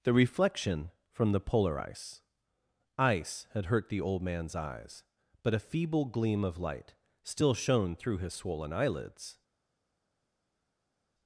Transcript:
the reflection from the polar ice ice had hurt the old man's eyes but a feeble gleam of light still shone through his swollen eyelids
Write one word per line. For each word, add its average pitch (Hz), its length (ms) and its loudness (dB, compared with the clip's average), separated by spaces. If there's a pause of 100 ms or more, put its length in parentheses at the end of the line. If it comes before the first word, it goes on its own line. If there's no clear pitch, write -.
the 123 100 4
reflection 120 760 2 (220)
from 110 200 2
the 101 80 4
polar 92 400 0
ice - 440 -12 (760)
ice 113 560 0
had 101 140 -2
hurt 104 220 0
the 101 120 -2
old 90 220 0
man's 85 320 -4
eyes 67 480 -8 (400)
but 117 100 2
a 110 60 0
feeble 160 460 -2
gleam 110 380 0
of 90 140 -2
light 78 380 -6 (260)
still 143 320 2
shone 104 420 2
through 107 220 -4
his 87 160 -6
swollen 78 400 -6
eyelids 85 640 -4 (1900)